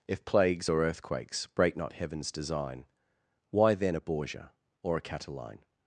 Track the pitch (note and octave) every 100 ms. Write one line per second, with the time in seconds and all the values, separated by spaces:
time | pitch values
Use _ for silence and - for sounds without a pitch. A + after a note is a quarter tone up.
0 | - F#2+ - G#2+ F#2 F2 E2 D#2+ D#2+ D#2+
1 | - C2 - - - - F2+ - D#2 -
2 | E2 D#2 C#2+ D#2 D2 D#2 C#2 B1+ B1+ _
3 | _ _ _ _ _ G2+ A2 G2 F#2+ E2
4 | - D2+ C#2+ - E2 _ _ _ F#2 D#2+
5 | - D#2 - C#2 A1+ G1+ _ _